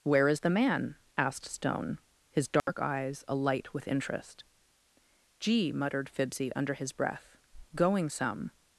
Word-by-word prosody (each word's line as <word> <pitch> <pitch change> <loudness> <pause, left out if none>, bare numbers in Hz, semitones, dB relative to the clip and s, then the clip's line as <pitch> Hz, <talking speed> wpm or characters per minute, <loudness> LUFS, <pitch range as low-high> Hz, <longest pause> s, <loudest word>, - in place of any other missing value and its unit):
Where 140 -1 +7
is 150 0 +4
the 170 - +2
man?" 230 +10 +3 0.2
asked - - +1
Stone, - - -3 0.3
his 150 -5 +1
dark 150 +1 +1
eyes 135 0 -2
alight 135 -1 0
with 145 -2 -7
interest. 135 0 -3 1.0
"Gee!" 215 -8 +3
muttered 140 -1 -2
Fibsy, 135 -1 -2
under 140 0 0
his 135 -1 -5
breath, - - -4 0.4
"going 175 -1 +4
some!" 145 - -3
140 Hz, 135 wpm, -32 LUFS, 135-155 Hz, 1.0 s, Where